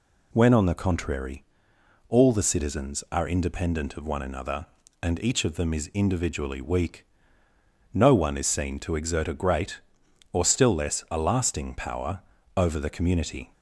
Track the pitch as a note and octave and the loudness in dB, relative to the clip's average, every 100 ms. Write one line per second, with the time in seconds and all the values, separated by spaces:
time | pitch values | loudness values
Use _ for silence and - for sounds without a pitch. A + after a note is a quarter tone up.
0 | _ _ _ A#2 A#2+ A#2+ F#2 E2 F#2+ E2 | _ _ _ 4 6 8 4 2 0 -2
1 | - C2+ C2 C2+ _ _ _ _ _ _ | -2 -6 -6 -12 _ _ _ _ _ _
2 | _ A#2 C3 G#2+ - F2 D2 C#2+ C#2 C#2+ | _ 4 6 4 0 0 -2 -6 -8 -10
3 | - E2+ E2 F2+ F2 - F2 D#2+ C#2+ - | -4 -4 0 0 0 -2 -2 -2 -4 -8
4 | D2+ C#2+ C2+ C2 C2+ C#2+ D#2+ _ _ _ | -6 -6 -6 -10 -8 -8 -10 _ _ _
5 | E2+ E2+ A#2 C3+ F#2 D#2 E2 D#2+ D2 G2+ | -4 -2 -2 -2 -4 -2 -2 -2 -4 -2
6 | G2+ F2+ E2+ D2 C#2 C2+ C2 F2+ E2+ - | 0 0 -2 -4 -6 -8 -2 0 0 -6
7 | _ _ _ _ _ _ _ _ _ F#2+ | _ _ _ _ _ _ _ _ _ 4
8 | B2+ A#2 D2+ C#2 C#2 - C#2 C#2+ - D#2+ | 6 6 4 0 -2 -2 -4 -6 -4 -4
9 | D#2 E2 D#2 C#2+ F#2 D#2+ G2 - _ _ | -2 -2 -2 -2 0 0 -2 -10 _ _
10 | _ _ _ F2+ F2 - B2+ E2 D2 - | _ _ _ -2 0 4 4 4 -2 -4
11 | - D#2+ D#2+ B2 A#2+ E2+ C2+ B1+ - B1 | -6 -2 0 0 -2 -4 -8 -8 -8 -6
12 | C#2 F#2 _ _ _ - F2 D#2 D2+ - | -6 -8 _ _ _ 0 0 0 -6 0
13 | E2+ F2 D2 C2+ B1+ _ | 2 2 0 -8 -14 _